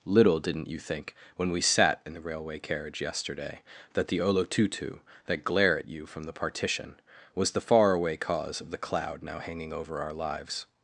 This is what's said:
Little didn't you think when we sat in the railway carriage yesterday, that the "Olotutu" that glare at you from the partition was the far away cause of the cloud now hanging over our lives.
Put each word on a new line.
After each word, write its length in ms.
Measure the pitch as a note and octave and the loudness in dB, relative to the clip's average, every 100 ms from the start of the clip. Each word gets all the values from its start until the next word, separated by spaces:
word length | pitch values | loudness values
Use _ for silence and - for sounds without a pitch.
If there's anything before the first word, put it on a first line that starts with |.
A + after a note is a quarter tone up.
Little 340 | - G#2 G#2 D#2+ | 6 8 8 6
didn't 280 | E2+ D#2 - | 0 -4 -6
you 120 | D#2 | -10
think 360 | - D#2 - - - | -6 -8 -8 -18 -18
when 160 | - F2+ | -4 -2
we 100 | F2 | 0
sat 400 | - - F2+ - | 2 6 4 4
in 80 | - | -8
the 80 | E2 | -10
railway 360 | E2 D#2 D#2+ D#2 | -8 -8 -8 -10
carriage 440 | - D#2 D2+ - | -6 -6 -6 -6
yesterday, 600 | D2 - - C#2+ C#2+ - - - - | -6 -4 -8 -8 -8 -10 -18 -20 -6
that 140 | - - | -4 0
the 100 | F2 | 2
"Olotutu" 840 | F#2 F#2+ F2+ - G2+ - C#2 - _ - - | 2 2 2 2 2 0 -8 -10 _ -18 -6
that 160 | E2 | -4
glare 340 | D#2+ F#2 F#2+ D#2 | 0 4 4 4
at 100 | - | -2
you 200 | D#2+ D#2 | -12 -10
from 160 | D#2+ | -10
the 100 | D#2 | -10
partition 640 | - - - - - - - _ - - | -6 -6 -4 -4 -4 -6 -16 _ -20 -10
was 180 | - F#2+ | -2 0
the 80 | G#2 | -2
far 320 | - A#2 G2+ | 4 6 8
away 240 | F2+ E2+ D#2 | 4 0 -2
cause 440 | - E2 C#2+ - | -2 -2 -2 -8
of 100 | - | -8
the 80 | E2+ | -8
cloud 440 | - F2 D2+ C#2+ | -4 -4 -4 -8
now 180 | D#2 E2 | -10 -10
hanging 320 | E2 E2 D#2+ | -8 -8 -8
over 280 | D#2 D#2+ D2+ | -8 -6 -6
our 140 | D2+ | -6
lives. 520 | D#2 D#2+ D2 - - - _ | -4 -4 -6 -8 -10 -10 _